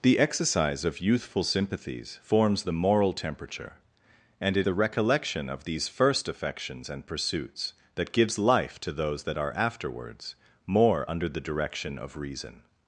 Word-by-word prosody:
The 130 0 +7
exercise 145 - +2
of - - -2
youthful 115 +6 +1
sympathies 95 -10 -3
forms 110 -2 +3
the 90 - -3
moral 95 +3 +4
temperature; - - -8 0.7
and 95 +1 +1
it 100 - +3
the 95 - +1
recollection 110 - +1
of 70 +1 -9
these 80 -2 -2
first 135 +1 +3
affections 65 0 -6
and - - -9
pursuits, - - -3 0.2
that - - -4
gives 115 -2 +3
life 125 +5 +3
to - - -4
those 75 -2 -3
that 75 - -3
are 75 -1 -1
afterwards 115 - -4 0.3
more 105 +3 +5
under 85 +1 -3
the - - -6
direction 75 -2 -4
of - - -11
reason. 70 -3 -9
95 Hz, 155 wpm, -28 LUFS, 75-115 Hz, 0.7 s, The